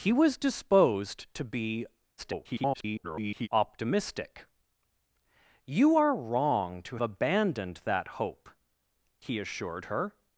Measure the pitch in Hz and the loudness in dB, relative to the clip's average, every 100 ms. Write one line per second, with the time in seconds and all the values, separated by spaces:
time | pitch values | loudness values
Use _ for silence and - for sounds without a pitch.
0 | 190 240 320 - 285 - - 196 151 98 | 2 4 4 4 -4 -4 4 6 6 2
1 | 101 - - - 123 120 110 110 113 _ | -6 -12 -14 -10 -6 -4 -4 -4 -8 _
2 | _ - - 90 - - 139 135 107 107 | _ -20 -8 -8 -6 -2 -2 -2 -4 -6
3 | 82 80 104 101 117 113 104 - 113 202 | -6 -6 -6 -6 0 0 0 -2 -2 -2
4 | 196 - - - - _ _ _ _ _ | -2 -8 -10 -14 -20 _ _ _ _ _
5 | _ _ _ _ _ _ - 151 294 320 | _ _ _ _ _ _ -4 4 6 6
6 | 302 233 117 120 147 117 90 90 - 117 | 4 2 0 0 2 0 -2 -8 -10 -4
7 | 117 98 131 196 214 120 92 87 - 95 | -4 0 0 2 0 -2 -6 -6 -2 -2
8 | - - 104 - - _ _ _ _ _ | -2 -6 -6 -6 -20 _ _ _ _ _
9 | _ _ - 110 98 - 95 87 - 107 | _ _ -6 -6 -6 -8 -8 -8 -6 -4
10 | 202 _ _ | -4 _ _